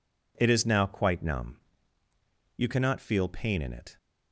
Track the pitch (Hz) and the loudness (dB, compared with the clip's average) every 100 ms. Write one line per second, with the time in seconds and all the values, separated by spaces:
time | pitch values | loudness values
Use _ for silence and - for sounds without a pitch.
0 | _ _ _ _ 120 113 113 107 98 - | _ _ _ _ 2 4 4 2 2 0
1 | 98 87 80 67 58 - _ _ _ _ | 0 0 -2 -4 -6 -14 _ _ _ _
2 | _ _ _ _ _ - - 131 131 135 | _ _ _ _ _ -4 -2 0 0 -2
3 | - 104 90 - 113 95 67 58 - - | -2 0 0 -2 -2 -2 -4 -8 -14 -20
4 | _ _ _ | _ _ _